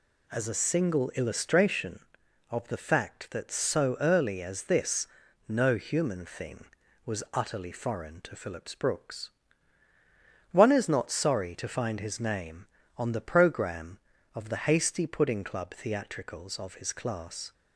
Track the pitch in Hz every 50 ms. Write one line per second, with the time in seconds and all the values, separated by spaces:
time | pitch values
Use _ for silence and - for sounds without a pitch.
0 | _ _ _ _ _ _ - 117 107 113 107 - - - - 175 185 175 160 143
1 | 127 - - - 127 117 104 - - - - 170 202 190 - - - 92 - -
2 | - _ - _ _ _ _ _ _ _ 117 117 - - 120 - - - 160 139
3 | 104 - _ _ - - - 113 - - - - - - - 156 143 131 - -
4 | 139 156 185 180 147 107 98 92 87 90 98 95 - - 185 139 - - - -
5 | - _ - - _ _ _ _ _ - 110 113 127 131 123 98 - - 147 156
6 | 165 123 92 90 87 - - - 87 80 - - - - _ _ _ _ _ _
7 | _ 123 110 101 - - - 127 120 - - 101 90 90 85 - - 131 110 90
8 | 80 78 78 85 - - - - - 104 90 82 _ - - _ - 135 98 -
9 | _ - - - - - _ _ _ _ _ _ _ _ _ _ _ _ _ _
10 | _ _ _ _ _ _ _ _ _ _ - 170 208 254 285 277 - - 156 127
11 | - - - - - 156 135 107 92 87 87 - - 110 - 135 120 113 110 101
12 | 98 107 - - 117 110 104 95 85 80 80 90 95 _ _ _ _ _ _ -
13 | 120 120 113 110 - - - 175 180 170 - - 104 87 85 82 80 82 95 -
14 | _ _ _ _ _ _ _ 117 104 107 113 - - - 156 165 - - - -
15 | 170 151 - - 151 135 113 101 95 - - 95 90 - - - - 117 107 101
16 | - - - - 95 - - 78 87 95 - - 101 92 - - - - - -
17 | - 123 107 87 82 87 - - - - _ _ _ _ _